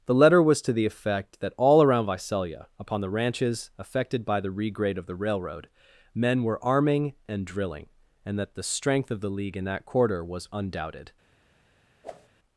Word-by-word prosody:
The 125 - +3
letter 155 +6 +9
was 155 -2 +5
to 130 - 0
the 110 -2 +1
effect 105 -2 -5
that 100 - -5
all 145 +5 +8
around 120 -6 +4
Visalia, 95 -2 -5
upon 105 -2 -5
the 95 - -5
ranches 120 +2 -2
affected 130 -3 -4
by 105 -1 0
the 95 -1 -5
regrade 100 -1 -3
of 95 - -8
the 90 - -9
Railroad, 100 -1 -5 0.5
men 120 +2 +2
were 110 -1 -2
arming 145 +2 +2
and 100 -3 -5
drilling, 90 -5 -7 0.4
and 100 +1 -5
that 100 - -7
the 95 - -9
strength 135 +4 0
of 110 -5 -5
the 105 - -4
League 100 0 -6
in 95 - -6
that 95 0 -5
quarter 110 -10 +1
was 90 0 -10
undoubted. 95 -6 -8
105 Hz, 175 wpm, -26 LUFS, 95-125 Hz, 0.5 s, letter